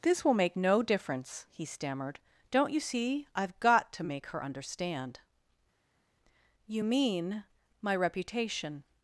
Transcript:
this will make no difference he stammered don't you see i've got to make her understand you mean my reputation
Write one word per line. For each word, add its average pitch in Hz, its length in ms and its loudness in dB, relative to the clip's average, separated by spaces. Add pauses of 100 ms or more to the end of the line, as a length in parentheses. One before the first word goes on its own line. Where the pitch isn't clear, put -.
this 349 220 2
will 285 80 6
make 185 240 2
no 185 260 4
difference 160 680 -2
he 165 140 -10
stammered 139 560 -8 (300)
don't 269 200 2
you 302 80 0
see 254 560 -2
i've 190 240 -4
got 233 340 4
to 165 120 -6
make 143 220 -6
her 151 180 -6
understand 139 800 -6 (1500)
you 214 160 -2
mean 214 640 0 (360)
my 202 140 0
reputation 180 880 -2 (220)